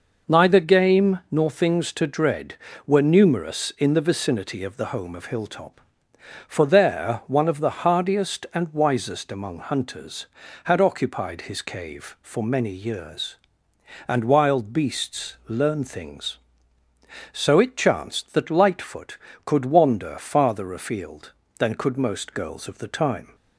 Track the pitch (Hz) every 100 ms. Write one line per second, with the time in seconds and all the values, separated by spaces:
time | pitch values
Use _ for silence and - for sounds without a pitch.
0 | _ _ - 160 180 190 160 185 185 190
1 | 196 185 _ 147 156 - 170 170 156 -
2 | 156 - 156 87 71 - - - - 143
3 | 147 175 196 113 78 - - - 143 156
4 | 151 160 - 113 95 98 98 104 117 123
5 | 87 87 - 120 104 - 80 _ _ _
6 | _ _ - - - - 143 190 170 90
7 | 90 117 - 135 160 147 147 - 175 175
8 | 180 202 185 - - 175 170 151 151 127
9 | 104 90 - 98 98 85 - 139 127 78
10 | 73 - - _ - - - 175 190 -
11 | 131 - 92 85 - 101 - 101 82 71
12 | - - - 120 110 131 113 92 110 104
13 | 80 80 - - _ _ _ _ _ -
14 | - 123 113 147 143 135 104 131 135 -
15 | - - - - - 113 147 151 131 101
16 | 78 73 - - _ _ _ _ _ _
17 | _ - - - - 151 254 - - 90
18 | 69 - - 156 - 165 202 87 - -
19 | - - - - - 147 127 165 147 107
20 | 82 71 - 151 135 104 92 87 - 107
21 | 80 76 - _ _ _ 117 107 139 127
22 | 127 95 - - 80 73 - - 110 -
23 | 151 92 - _ _